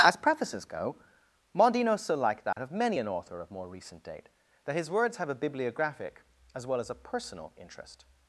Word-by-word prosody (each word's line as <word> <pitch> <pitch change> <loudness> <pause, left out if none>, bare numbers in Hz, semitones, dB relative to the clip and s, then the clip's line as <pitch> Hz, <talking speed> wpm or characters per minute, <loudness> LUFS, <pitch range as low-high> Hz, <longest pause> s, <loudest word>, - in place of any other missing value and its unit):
As - - +10
prefaces 310 +1 +1
go, - - -5 0.6
Mondino's 235 -4 +6
so - - +1
like 115 -7 +1
that - - -2
of 130 - -8
many 220 0 +1
an 105 - -1
author 85 -2 -6
of 85 - -15
more 95 -1 -10
recent 90 +1 -16
date - - -14 0.3
that 140 - -4
his 170 -2 -1
words 230 +3 +2
have 175 - -3
a 140 - -3
bibliographic, 140 +1 -3 0.3
as 125 -1 -8
well 130 -2 0
as 120 - -6
a - - -4
personal, 245 - -8
interest. 70 +3 -17
145 Hz, 195 wpm, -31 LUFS, -, 0.6 s, As